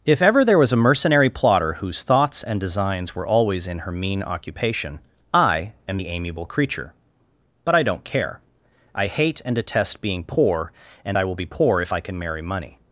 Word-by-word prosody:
If 155 +3 +3
ever 220 +8 +7
there 220 -7 +5
was 135 -5 +5
a - - +4
mercenary 140 +3 +5
plotter - - +2
whose 90 -3 -4
thoughts 140 +3 +3
and 110 -3 -4
designs 95 -1 -3
were 90 - -7
always 100 -5 +1
in 90 -1 -7
her 90 - -9
mean 95 +2 -4
occupation, 85 -3 -5 0.3
I 110 - +3
am 95 0 -4
the 95 -2 -6
amiable 85 -1 -7
creature. 140 - -3 0.7
But - - +2
I - - +6
don't - - -3
care. - - -3 0.6
I 100 0 -1
hate 155 -1 -1
and 125 -1 -3
detest 115 - 0
being 95 -4 -4
poor, 85 - 0 0.3
and 100 0 -1
I 95 - +3
will 95 -1 -4
be 90 0 -7
poor - - +1
if - - -3
I - - -1
can 95 -2 -10
marry 80 -2 -6
money. 85 -4 -8
95 Hz, 195 wpm, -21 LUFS, 90-125 Hz, 0.7 s, ever